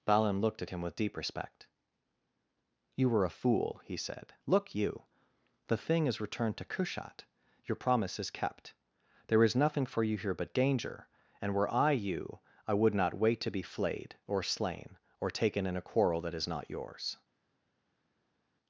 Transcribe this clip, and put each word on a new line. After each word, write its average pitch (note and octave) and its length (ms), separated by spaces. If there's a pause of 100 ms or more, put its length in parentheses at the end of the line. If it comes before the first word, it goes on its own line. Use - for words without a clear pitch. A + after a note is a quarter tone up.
Balin G#2 380
looked A2 200
at F2+ 100
him F2+ 100
with F2 140
deep G#2+ 200
respect. - 520 (1300)
"You B2+ 140
were G#2+ 160
a F2 40
fool," - 540
he F2+ 140
said. - 360 (120)
"Look G3 280
you. G2+ 300 (640)
The A2+ 100
thing D#3+ 300
is A#2+ 140
returned A2 360
to - 80
Kushat. - 580 (420)
Your A2+ 100
promise A2+ 440
is G2+ 120
kept. - 420 (540)
There A2+ 160
is A2 120
nothing C#3+ 300
for - 180
you A2 140
here F#2+ 160
but E2+ 200
danger, B2+ 540 (340)
and G2+ 120
were G2 180
I C3+ 200
you G2 480 (280)
I A2 60
would G#2 220
not F2+ 180
wait A2 280
to A2+ 100
be F#2+ 120
flayed, - 520 (120)
or G2+ 140
slain, - 560 (220)
or G2+ 100
taken G2+ 380
in F2+ 80
a F2+ 80
quarrel F2 380
that E2+ 140
is D#2+ 120
not E2 220
yours." - 500 (1500)